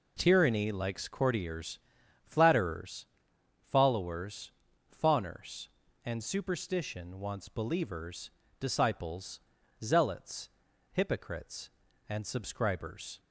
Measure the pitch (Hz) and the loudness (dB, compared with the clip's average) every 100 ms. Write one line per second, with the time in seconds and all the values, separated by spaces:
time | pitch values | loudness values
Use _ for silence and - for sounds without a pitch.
0 | _ - 175 185 151 110 104 98 92 95 | _ 0 4 6 6 2 0 -2 -4 -4
1 | - - 131 117 85 80 82 - _ _ | -10 0 2 2 -2 -6 -8 -12 _ _
2 | _ _ _ 151 165 131 90 87 - - | _ _ _ 6 6 8 2 -2 -10 -14
3 | - _ _ _ _ _ _ 139 135 113 | -16 _ _ _ _ _ _ 4 4 4
4 | 87 85 98 - - _ _ _ _ - | -2 -6 -6 -10 -16 _ _ _ _ 0
5 | 160 143 92 - - - - _ _ _ | 2 4 0 -10 -14 -14 -16 _ _ _
6 | 120 117 - 196 185 180 - 185 151 90 | -6 -4 -2 -4 -2 -6 -2 -4 -4 -8
7 | 87 92 101 101 - - 110 175 127 85 | -10 -6 -6 -6 -6 -4 -2 -2 -2 -4
8 | 85 87 - _ _ _ 131 - 123 - | -8 -10 -14 _ _ _ -4 2 2 2
9 | 82 87 - - _ _ _ _ 110 165 | -6 -6 -10 -16 _ _ _ _ 4 4
10 | 127 85 - - - _ _ _ _ - | 4 0 -10 -14 -14 _ _ _ _ -2
11 | 196 113 - 82 - - - _ _ _ | 0 -2 -4 -8 -8 -14 -16 _ _ _
12 | - 107 104 123 - - 110 92 80 - | -6 -6 -4 -6 -6 -2 0 0 -6 -12
13 | - - _ | -14 -14 _